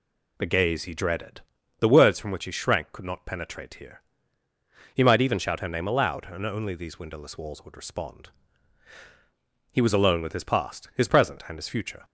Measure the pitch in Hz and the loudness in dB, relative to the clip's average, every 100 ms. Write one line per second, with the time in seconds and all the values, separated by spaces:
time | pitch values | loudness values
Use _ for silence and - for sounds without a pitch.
0 | _ _ _ _ 90 90 87 80 - 82 | _ _ _ _ 0 2 2 0 -6 -4
1 | 90 85 - - _ _ _ _ 113 143 | -2 -2 -6 -20 _ _ _ _ 6 8
2 | 120 92 107 92 - - - 98 76 - | 8 4 -8 -8 -8 -6 0 0 0 -12
3 | 92 90 - 90 82 - 67 - 67 - | -8 -8 -8 -10 -8 -12 -14 -16 -18 -20
4 | _ _ _ _ _ _ _ _ - - | _ _ _ _ _ _ _ _ -8 4
5 | 127 110 131 101 - 82 92 82 95 123 | 6 6 4 0 -2 -4 -4 -4 -2 0
6 | 107 69 - 90 104 104 107 85 82 - | 0 -2 -10 -8 -6 -4 -6 -6 -10 -12
7 | 82 76 71 - 78 71 - - - - | -12 -12 -14 -12 -12 -12 -16 -16 -10 -8
8 | 76 - - _ _ _ _ _ _ - | -8 -12 -20 _ _ _ _ _ _ -20
9 | - _ _ _ _ _ _ - 117 98 | -20 _ _ _ _ _ _ 0 4 6
10 | 98 85 80 90 - 104 64 - - - | 4 4 -2 -8 -2 -2 -2 -12 -10 -2
11 | 117 151 - - - 82 - 117 - - | 4 4 4 -4 -14 -12 -6 -6 -8 -14
12 | - | -20